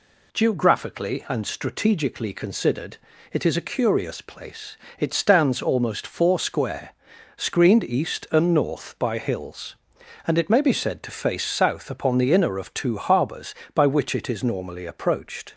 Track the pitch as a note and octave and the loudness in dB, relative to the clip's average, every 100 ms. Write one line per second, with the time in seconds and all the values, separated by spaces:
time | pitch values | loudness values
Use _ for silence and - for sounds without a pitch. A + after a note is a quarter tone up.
0 | _ _ _ - A3+ F3 F3+ C3 G#2+ - | _ _ _ 0 0 4 4 4 0 -6
1 | G2+ C3+ - B2 G#2 - C3 - A3 F#3 | -4 -4 -2 -4 -4 -6 -6 0 0 2
2 | D3 - A2 - G2+ - D#3 - F2+ - | -2 -2 -6 -4 -8 -2 0 0 -8 -16
3 | _ - - D3+ E3+ D3 - - A#3+ D3 | _ -20 -6 0 0 0 -4 0 2 2
4 | E2+ - - - - - - - - - | -2 -10 -16 -14 -14 -14 -16 -18 -20 -4
5 | D3 - - F3+ C#3+ B2+ E3+ C3 A#2+ G#2 | -4 0 4 6 6 2 0 0 0 -4
6 | - - E3+ F3+ - - A#2+ D2 - _ | -12 0 2 2 -2 -2 -2 -6 -10 _
7 | _ - - - - E3+ F3 A3 - A#2+ | _ -20 -20 -8 -2 4 6 6 2 -4
8 | E3 - - D#3+ F3 E3 D#2+ D#2+ - - | -4 -8 0 2 4 2 0 -6 -12 -4
9 | A#2+ A2+ - G#2 D2 - - - _ _ | -4 -2 -2 -4 -6 -12 -16 -18 _ _
10 | - - - D#3+ D#3+ A#3 C#4+ - G#2+ F2 | -20 -8 0 0 4 2 4 0 -2 -6
11 | - - B2 F#2 - - F3+ - - C3 | -10 -4 -2 -2 -6 0 0 0 -10 -4
12 | C3 B2+ B2+ F#3 C#3+ F#2+ F#2 - B2+ G#2+ | 0 2 4 4 2 -2 -6 -4 -4 -4
13 | - F#3+ B2+ - - - - - C#3+ C#3+ | 2 2 2 -6 -14 -16 -4 2 4 2
14 | C#3 A#2+ - G#2+ B2 F#2+ F#2 F2 F2 - | 0 -4 -4 -2 -2 -2 -6 -8 -10 -4
15 | F3+ C#3 - - - | -2 -2 -6 -14 -14